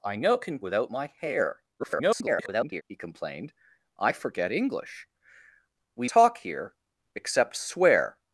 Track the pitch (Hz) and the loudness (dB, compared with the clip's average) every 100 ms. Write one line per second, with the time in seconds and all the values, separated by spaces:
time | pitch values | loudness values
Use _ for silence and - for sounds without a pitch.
0 | 101 104 175 247 - 151 95 101 120 127 | -6 -2 0 0 -2 -8 -2 -2 -2 -6
1 | 147 _ 156 110 82 - _ _ - 151 | -8 _ -4 0 -2 -4 _ _ -6 0
2 | 170 226 - 92 - 104 139 85 - 95 | 0 0 0 -2 -2 -4 -2 -6 -12 -14
3 | 85 82 78 71 85 _ _ _ _ - | -14 -8 -8 -8 -12 _ _ _ _ -2
4 | 107 - 123 92 90 143 262 107 - - | -2 0 -6 -2 -2 0 -2 -4 -8 -18
5 | - _ _ - - _ _ _ _ - | -20 _ _ -20 -20 _ _ _ _ -6
6 | 123 233 233 233 - 71 - _ _ _ | 2 6 6 4 -8 -8 -8 _ _ _
7 | _ - - - 120 - - 175 180 98 | _ -12 -2 2 2 -2 -10 4 6 6
8 | 57 - _ | 2 -8 _